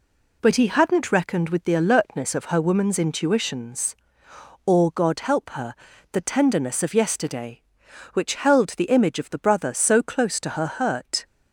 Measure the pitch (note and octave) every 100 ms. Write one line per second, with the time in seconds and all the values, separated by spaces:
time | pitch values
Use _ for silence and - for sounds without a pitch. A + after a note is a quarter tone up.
0 | _ _ _ _ A3+ G#3+ A3+ C4 D#4+ F4
1 | - F#3+ - F#3 E3 F3 F3 E3 E3+ B3
2 | - - C3 D3+ - E3+ D#3+ F#3+ G3+ F#3
3 | D#3+ - D#3+ A3 - C3 A#2 B2+ - -
4 | _ _ _ - - - - F3 E3+ -
5 | E3 E3 - C#4+ - - A#2 - - -
6 | _ F#3 - C4 C#4+ G3 B2+ - E3+ A3
7 | G#3+ - D#3 B2+ A#2 A#2 _ _ _ -
8 | - G3 - - C#4 C#4 G3 - - B3+
9 | F#3 - - D#3+ G#3+ G3+ C#3 - - A3
10 | - - A#3 - - - D#3 - B3+ B2+
11 | - - - _ _